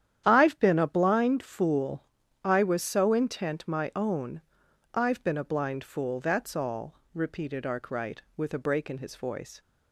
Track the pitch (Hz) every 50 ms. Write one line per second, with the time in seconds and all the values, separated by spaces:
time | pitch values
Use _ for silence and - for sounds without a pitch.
0 | _ _ _ _ _ 208 220 254 294 320 - _ - 196 170 160 170 147 - 180
1 | 175 185 208 226 233 247 269 247 - - - - 190 165 151 139 135 135 139 139
2 | _ _ _ _ _ _ _ _ - 190 190 190 208 185 175 170 - - - 202
3 | 190 214 220 233 262 247 - - 190 160 151 160 - - 160 156 151 - _ 190
4 | 208 220 185 147 127 120 139 160 _ _ _ _ _ _ _ _ _ _ - 226
5 | 240 247 254 - _ 180 151 147 139 _ 156 147 143 135 135 135 - - - 151
6 | 139 123 127 127 139 165 175 226 - - - 165 135 123 117 113 113 151 _ _
7 | _ _ _ 165 165 160 - - 160 135 143 135 127 131 123 123 - - 135 120
8 | 117 110 - - _ _ _ - 156 147 - 135 - 147 143 156 147 - 139 131
9 | 131 - - - - 127 110 101 127 - - - _ _ _ _ _ _